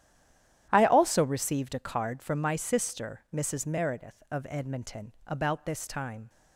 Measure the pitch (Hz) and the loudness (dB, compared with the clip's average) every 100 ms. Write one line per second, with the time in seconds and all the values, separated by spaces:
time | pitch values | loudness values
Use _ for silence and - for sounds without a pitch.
0 | _ _ _ _ _ _ - 202 220 269 | _ _ _ _ _ _ 4 6 8 8
1 | 349 - 139 135 - 143 131 127 - 120 | 6 4 2 0 0 -2 -2 -6 -4 -2
2 | 113 131 - 147 151 156 - 240 - - | -2 -6 -4 -2 0 -2 0 0 0 -6
3 | 110 - _ 151 143 143 151 160 165 120 | -10 -10 _ -4 -4 -4 -2 0 0 -2
4 | - _ - 147 - 147 135 131 117 113 | -10 _ -8 -8 -4 -6 -4 -6 -6 -12
5 | 107 - - 143 151 160 - 151 - 147 | -14 -16 -8 -2 0 -2 -4 -6 -6 -6
6 | 131 110 113 _ _ | -6 -8 -14 _ _